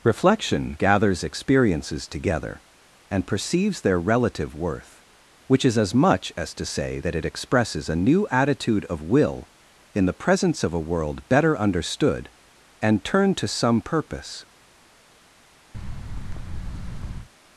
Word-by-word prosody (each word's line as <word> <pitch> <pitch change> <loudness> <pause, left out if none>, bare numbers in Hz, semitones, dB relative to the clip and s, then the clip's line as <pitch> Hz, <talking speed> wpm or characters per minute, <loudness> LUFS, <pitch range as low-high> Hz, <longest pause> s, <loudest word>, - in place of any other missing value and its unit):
Reflection 115 - +2
gathers 100 -2 +3
experiences 115 - 0
together - - -5 0.5
and 95 -3 -2
perceives 175 - -1
their 90 -2 +2
relative 115 +2 0
worth; - - -8 0.4
which 130 0 +3
is 130 -4 +3
as 105 -4 +1
much - - +3
as - - -7
to - - -7
say 65 0 -5
that 70 - -4
it - - -4
expresses - - -1
a 80 - -1
new 155 - +3
attitude 125 -5 +1
of 85 -4 -7
will 70 -4 +1 0.4
in 100 -3 +2
the 90 - 0
presence 180 -3 +1
of - - 0
a 85 - -2
world 80 -5 -5
better 155 0 +4
understood 95 -6 -1 0.5
and 110 -3 +2
turned 195 -2 +2
to 110 - -3
some 115 0 +1
purpose. - - -6
105 Hz, 125 wpm, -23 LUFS, 85-140 Hz, 0.5 s, better